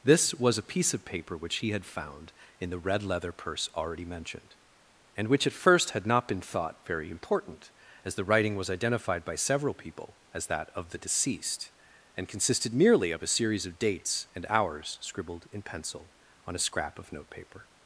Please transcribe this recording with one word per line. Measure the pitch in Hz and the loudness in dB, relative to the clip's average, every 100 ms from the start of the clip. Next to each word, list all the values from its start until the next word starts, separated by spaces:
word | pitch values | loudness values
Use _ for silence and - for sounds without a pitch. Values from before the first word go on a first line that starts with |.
This | 123 160 - | 8 8 6
was | 165 123 107 | 4 4 4
a | |
piece | - 185 165 | 0 0 2
of | 107 | 0
paper | - 90 - 82 | -4 -8 -6 -8
which | 85 - | -4 -2
he | 113 | -2
had | 104 | -2
found | 92 - 76 71 78 - - - | -4 -10 -10 -12 -18 -20 -20 -8
in | 90 | -6
the | 90 | -4
red | 87 101 | 0 0
leather | 98 87 87 | 0 -2 -2
purse | - - 76 - | -8 -8 -6 -4
already | 82 80 82 | -4 -4 -6
mentioned, | 87 87 80 80 - - _ _ _ _ - | -8 -8 -10 -12 -16 -20 _ _ _ _ -12
and | - 107 | -4 2
which | 139 | 4
at | 143 | 2
first | - 185 175 - | 4 6 6 4
had | - 101 | -2 4
not | 120 - | 2 2
been | 95 | -6
thought | - 92 80 - - | -2 -4 -4 -6 -6
very | 82 80 | -4 -4
important, | 82 - 202 - - - - - - | -10 -2 -2 -2 -16 -18 -20 -20 -12
as | 95 | -8
the | 98 | -4
writing | 92 110 107 | 4 6 4
was | 101 92 | 0 -2
identified | 92 117 117 - 87 | 0 0 0 0 -2
by | 85 | -2
several | 80 - 139 143 | -2 0 2 0
people | - 82 - - - - | -4 -10 -12 -14 -16 -12
as | 85 - | -8 -4
that | 78 82 | -4 -4
of | - 85 | -8 -8
the | 87 | -8
deceased, | - - 147 98 - - - - - - - - | -2 0 0 -2 -4 -6 -8 -16 -20 -20 -14 -8
and | 92 | -8
consisted | 101 - 123 120 | 0 2 2 2
merely | 117 214 208 90 | 6 8 8 4
of | 80 | -2
a | 82 | 0
series | - 113 104 92 | 0 2 0 -2
of | 82 | 0
dates | 110 87 - - - | 0 0 -2 -4 -6
and | 90 85 | -10 2
hours | 110 95 76 - - | 2 2 -2 -10 -10
scribbled | - - 85 85 - | -8 -8 -8 -10 -10
in | 104 | -12
pencil | - 85 - - 80 - - - - | -10 -8 -8 -10 -16 -20 -20 -16 -8
on | |
a | 87 | -2
scrap | - - 76 - | 0 0 -4 -8
of | - | -12
notepaper. | 76 - - - - - - | -12 -12 -16 -16 -18 -20 -20